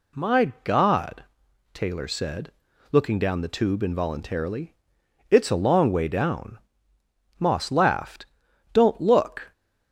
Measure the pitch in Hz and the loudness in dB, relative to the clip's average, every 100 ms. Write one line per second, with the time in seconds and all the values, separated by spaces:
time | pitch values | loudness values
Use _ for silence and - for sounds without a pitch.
0 | _ 135 185 254 190 - - 110 196 127 | _ -8 0 0 0 -4 0 2 2 2
1 | - - - _ _ _ _ - 98 85 | -4 -16 -20 _ _ _ _ -6 -6 -6
2 | 69 - 80 80 143 _ _ _ _ 147 | -8 -6 -6 -8 -12 _ _ _ _ 0
3 | 139 104 95 92 85 - 104 98 98 87 | 0 -2 0 -2 -6 -2 -2 0 -2 -2
4 | 87 76 - 87 80 113 165 _ _ _ | -4 -6 -6 -6 -6 -8 -12 _ _ _
5 | _ _ _ 233 - 87 107 180 139 90 | _ _ _ 4 4 0 2 4 2 0
6 | 82 87 160 87 - 113 _ _ _ _ | -2 -2 -2 -4 -10 -20 _ _ _ _
7 | _ _ _ _ 175 107 - 139 185 58 | _ _ _ _ -2 -2 -2 2 2 0
8 | - - - _ _ _ _ 220 233 - | -8 -18 -20 _ _ _ _ 4 4 2
9 | 170 233 - - - _ _ _ _ | 2 2 2 -12 -18 _ _ _ _